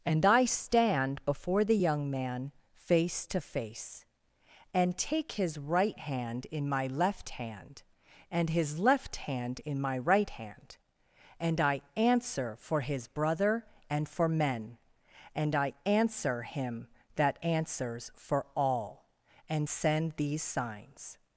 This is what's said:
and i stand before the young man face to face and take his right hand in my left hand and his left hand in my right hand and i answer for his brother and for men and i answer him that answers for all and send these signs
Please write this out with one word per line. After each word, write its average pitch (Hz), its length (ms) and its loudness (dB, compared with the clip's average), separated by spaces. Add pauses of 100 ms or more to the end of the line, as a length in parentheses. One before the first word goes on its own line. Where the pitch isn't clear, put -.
and 156 200 4
i 240 200 8
stand 156 800 2
before 180 380 0
the 214 140 4
young 151 340 2
man 131 420 -4 (240)
face 170 520 0
to - 140 -2
face - 640 -10 (680)
and 180 240 2
take - 360 -2
his 165 240 -2
right 170 400 0
hand 123 540 -4
in 147 160 -2
my 135 200 0
left 170 420 -2
hand 113 540 -12 (480)
and 170 180 0
his 160 280 0
left 247 400 2
hand 127 480 -4
in 139 160 -4
my 135 160 -2
right 185 320 2
hand - 480 -16 (600)
and 165 200 0
i 143 220 2 (140)
answer 220 640 2
for - 220 0
his 127 260 -4
brother 185 580 0 (240)
and 151 180 0
for 165 200 2
men 127 500 0 (560)
and 151 220 0
i 143 180 0 (120)
answer 208 560 0
him 120 460 -6 (280)
that 143 260 2
answers 156 720 -2
for - 320 -2 (100)
all 131 520 -2 (400)
and 151 220 0
send 156 500 0
these 147 260 -2
signs 117 760 -8 (180)